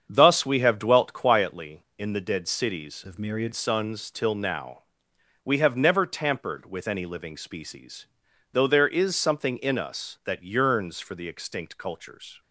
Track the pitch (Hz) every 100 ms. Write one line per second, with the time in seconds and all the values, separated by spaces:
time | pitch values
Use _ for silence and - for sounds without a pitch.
0 | - 110 160 170 131 135 123 101 110 123
1 | - - 127 113 92 87 78 76 _ -
2 | 104 101 90 98 85 - 120 87 76 -
3 | 98 90 107 110 113 110 - 110 107 110
4 | - - 113 104 98 80 65 62 _ _
5 | _ _ _ _ - 139 151 127 151 185
6 | 180 - 151 131 95 71 87 92 110 98
7 | 87 85 85 76 - 85 76 67 64 -
8 | - _ _ _ _ 123 135 143 143 160
9 | 190 175 160 151 135 120 131 127 71 -
10 | - - - 92 90 113 135 117 90 78
11 | - 87 85 - - 95 80 - 92 82
12 | - - - - _